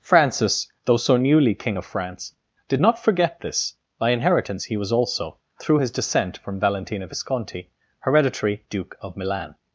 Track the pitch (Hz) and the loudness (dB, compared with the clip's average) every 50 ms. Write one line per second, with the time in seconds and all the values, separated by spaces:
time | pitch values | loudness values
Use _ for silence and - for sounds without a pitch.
0 | _ - 185 165 151 127 - - 113 101 - - - _ _ _ _ - 120 117 | _ 4 4 6 6 4 2 0 0 0 0 -2 -4 _ _ _ _ 2 2 2
1 | - - 131 123 127 135 151 156 147 117 98 - - 120 101 92 87 - - 104 | 4 4 4 4 4 4 4 6 6 4 2 0 -2 -4 -4 -4 -6 -6 -6 -6
2 | 90 90 90 - - - _ _ _ _ _ _ _ _ 139 131 156 220 233 - | -6 -6 -10 -14 -16 -18 _ _ _ _ _ _ _ _ 0 4 4 2 2 2
3 | - 226 196 170 175 160 - _ - 82 - - - - _ _ _ _ _ _ | 0 0 2 2 0 0 -2 _ -8 -6 -4 -4 -6 -6 _ _ _ _ _ _
4 | 113 120 123 117 123 175 180 131 - - 101 95 - - 110 104 104 92 117 120 | 0 0 0 2 2 2 2 2 0 -2 -8 -8 -6 -4 -4 -4 -2 0 0 0
5 | 123 - - - 82 80 - _ _ _ _ _ - - 156 147 139 117 - 131 | 0 0 -4 -6 -8 -8 -10 _ _ _ _ _ 0 0 2 2 2 0 -2 -4
6 | 117 - - 135 101 92 - - _ - 98 95 101 101 101 98 95 - 110 98 | -6 -2 -2 -2 -2 -2 -8 -10 _ -8 -4 0 0 0 0 -2 -4 -6 -6 -6
7 | 95 87 - - - - 131 123 107 - - 90 85 _ _ _ _ _ _ _ | -6 -8 -10 -12 -6 -4 -4 -4 -4 -8 -10 -12 -12 _ _ _ _ _ _ _
8 | - 131 139 151 143 131 - - - 104 104 104 _ _ 110 98 90 _ - _ | -4 0 2 2 2 0 -2 -2 -2 -2 -2 -2 _ _ -4 -4 -4 _ -12 _
9 | 92 95 87 98 92 95 98 95 85 76 76 _ _ _ | -14 -12 -10 -6 -6 -4 -4 -6 -6 -12 -16 _ _ _